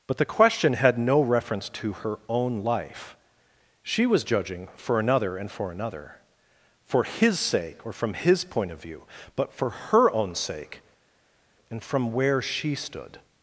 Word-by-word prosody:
But -, -, -3 dB
the -, -, +3 dB
question 225 Hz, -, +5 dB
had 125 Hz, 0 st, +4 dB
no 130 Hz, +5 st, +4 dB
reference 120 Hz, -5 st, -1 dB
to 110 Hz, -, -6 dB
her 105 Hz, +2 st, -6 dB
own 120 Hz, -2 st, -2 dB
life: 115 Hz, -5 st, -4 dB, 0.7 s
she 230 Hz, -, +1 dB
was 235 Hz, -, +3 dB
judging 95 Hz, 0 st, -3 dB
for 120 Hz, -3 st, -1 dB
another 110 Hz, -5 st, +1 dB
and 100 Hz, +2 st, -8 dB
for 100 Hz, -, -6 dB
another 90 Hz, -5 st, -9 dB, 0.7 s
for -, -, +3 dB
his 225 Hz, -4 st, +2 dB
sake, 85 Hz, -, -1 dB
or 115 Hz, -, -8 dB
from 105 Hz, +1 st, -4 dB
his 175 Hz, -, +3 dB
point 115 Hz, -, -4 dB
of 80 Hz, -3 st, -13 dB
view, 80 Hz, 0 st, -14 dB, 0.3 s
but -, -, -3 dB
for -, -, -3 dB
her -, -, +4 dB
own 100 Hz, -6 st, -2 dB
sake, -, -, -6 dB, 0.9 s
and 115 Hz, -2 st, -9 dB
from 125 Hz, -5 st, -2 dB
where 135 Hz, +1 st, +2 dB
she 150 Hz, +4 st, -2 dB
stood. 145 Hz, +2 st, -9 dB
115 Hz, 165 wpm, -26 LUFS, 100-135 Hz, 0.9 s, question